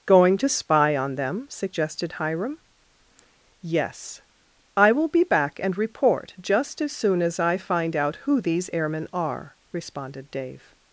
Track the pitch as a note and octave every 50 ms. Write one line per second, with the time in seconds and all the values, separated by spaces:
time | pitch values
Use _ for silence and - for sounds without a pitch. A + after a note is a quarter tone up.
0 | _ - F#3+ F#3 F3+ F3+ F#3+ F#3+ - C#4 - - - - D#3 D3+ D3 D3+ D3+ C3+
1 | C3+ C#3 C3+ C3+ C3+ C3 D3+ A3 C#4 - - - - F#3 - - D#3 D#3 - -
2 | F3 E3 - - E3 D#3 D#3+ E3 G3 C4 D4+ - _ _ _ _ _ _ _ _
3 | _ _ _ _ _ _ _ _ _ _ _ _ - E3 E3 D#3+ B2+ - - -
4 | - - - - _ _ _ _ _ _ _ _ _ _ _ G3 G3+ G#3+ A#3 C#4+
5 | D#4+ D4+ - E4 F4+ - G3 D#3 C#3+ D3 _ - - G3 F3+ F#3+ G#3+ A3+ - -
6 | - A#3+ E3 - - - - - F3+ - G3 A3+ C#4+ - - - D4+ C#4+ - -
7 | - G3+ F#3 F3 E3+ E3+ E3+ - E3+ E3+ F3 F3 - - F#3 E3+ E3 E3 D#3+ D3+
8 | C#3+ D3 D3+ - - C#4 C#4+ B3+ F3+ E3+ E3 F3 F#3 - - E3 D#3 D3+ D#3 D#3
9 | D#3+ - - F3+ E3 D3 B2 B2+ C3+ C#3 - _ _ _ - E3+ - - _ C#3+
10 | C3+ C3 C#3 C#3 C3+ _ - C#3 C3 B2+ C3 C3+ - - _ _ _ _